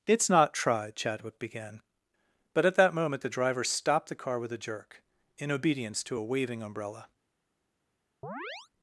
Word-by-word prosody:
"It's 220 +1 +5
not" 160 -5 +7
tried 110 -3 0
Chadwick 110 -1 -5
began; 110 -2 -11 0.7
but 160 - +4
at 185 0 +5
that 185 -3 +7
moment 155 -5 -1
the 130 - -4
driver 125 +1 0
stopped 150 +6 +1
the - - -7
car 125 -2 -4
with 120 0 -8
a 120 - -5
jerk, 110 -3 -11 0.3
in 145 0 -5
obedience 135 -7 -1
to - - -5
a 110 - -4
waving 125 -1 -3
umbrella. 105 +1 -10
120 Hz, 155 wpm, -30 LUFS, 110-145 Hz, 0.7 s, not